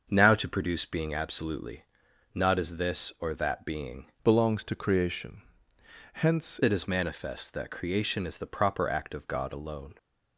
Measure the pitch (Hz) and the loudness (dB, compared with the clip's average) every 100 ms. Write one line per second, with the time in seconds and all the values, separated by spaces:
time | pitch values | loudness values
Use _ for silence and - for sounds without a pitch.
0 | _ 98 104 113 92 - 87 85 - 85 | _ 6 8 6 2 -2 -2 -2 -2 -4
1 | 78 76 78 - 80 78 58 58 _ _ | -4 -4 -2 -2 -2 -6 -8 -12 _ _
2 | _ _ _ 92 92 92 80 82 87 87 | _ _ _ 2 2 2 0 -2 -2 0
3 | - - 82 76 76 65 - 78 65 64 | -2 -2 -6 -2 -2 -2 -4 -6 -6 -10
4 | - _ 117 113 113 110 - - - 95 | -16 _ 4 6 4 0 -4 -4 2 2
5 | 90 - - - - _ _ _ - - | 2 -2 -10 -16 -20 _ _ _ -20 -20
6 | - - 160 165 - - 117 98 - 92 | -20 0 2 2 0 2 2 2 0 0
7 | 87 - 69 67 - - 64 - 87 98 | 0 -4 -8 -6 -6 -6 -8 -6 -2 0
8 | 107 110 87 - 80 - 101 - 82 76 | 0 -2 -4 -6 -10 0 0 2 -2 -2
9 | - 73 - 67 67 71 76 76 71 - | -4 -12 -6 -6 -6 -8 -8 -10 -12 -18
10 | _ _ _ | _ _ _